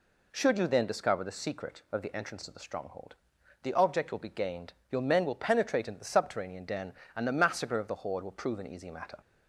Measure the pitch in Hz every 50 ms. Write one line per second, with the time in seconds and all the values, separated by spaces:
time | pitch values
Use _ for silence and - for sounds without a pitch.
0 | _ _ _ _ _ _ - - - 269 226 202 185 156 131 123 113 95 107 -
1 | - 117 98 87 92 98 - - - 151 - - - - - - _ _ - 104
2 | - - - 107 104 - 110 95 - - - - - - - 87 69 69 - -
3 | - - - _ _ _ _ _ _ _ - _ - 131 - 143 185 175 147 170
4 | 151 - - 104 - 104 - - 101 92 87 87 87 85 - _ _ _ - 127
5 | 131 131 156 180 180 147 120 - - - 233 240 196 - - 127 110 - 101 -
6 | 101 - - 196 180 - - 113 95 92 92 92 92 87 104 95 95 92 - -
7 | - - - 113 117 127 131 151 175 170 - - - 117 120 110 104 98 101 -
8 | - 104 95 92 92 98 92 - - 131 113 101 95 71 90 90 92 90 82 80
9 | - - - - _ _ _ _ _